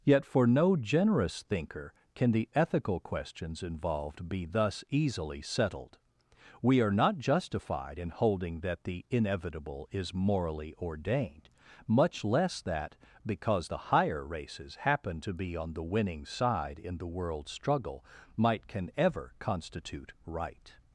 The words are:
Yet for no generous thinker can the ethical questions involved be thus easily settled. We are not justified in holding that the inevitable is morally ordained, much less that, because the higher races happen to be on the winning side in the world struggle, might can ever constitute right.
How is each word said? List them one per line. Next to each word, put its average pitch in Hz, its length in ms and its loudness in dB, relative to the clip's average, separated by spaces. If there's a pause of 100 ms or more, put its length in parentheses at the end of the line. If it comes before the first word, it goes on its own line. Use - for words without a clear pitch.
Yet 139 220 6
for 127 220 6
no 160 280 6
generous 147 680 2
thinker 76 500 -6 (220)
can 123 160 4
the 110 240 2
ethical 139 440 2
questions 82 600 -6
involved 80 640 -4
be 92 180 -4
thus 101 440 0
easily 95 520 -2
settled. 82 580 -2 (640)
We 123 200 6
are 107 100 4
not 151 280 4
justified 87 800 -2
in - 100 -4
holding 90 520 0
that 87 240 -4
the 90 260 -6
inevitable 87 840 -2
is 90 220 -4
morally 85 640 0
ordained, 87 720 -4 (360)
much 135 380 4
less 104 380 0
that, 76 340 -4 (300)
because 101 420 0
the - 260 -6
higher 131 320 2
races 73 520 -10
happen 101 460 -2
to 90 140 -6
be 85 220 -6
on 82 180 -6
the 80 100 -6
winning 87 420 -2
side 87 520 -2
in 90 200 -8
the 87 100 -6
world 85 400 -4
struggle, 104 560 -4 (320)
might 113 320 2
can 92 300 -6
ever 147 420 0
constitute 82 720 -6 (140)
right. 82 500 -8 (180)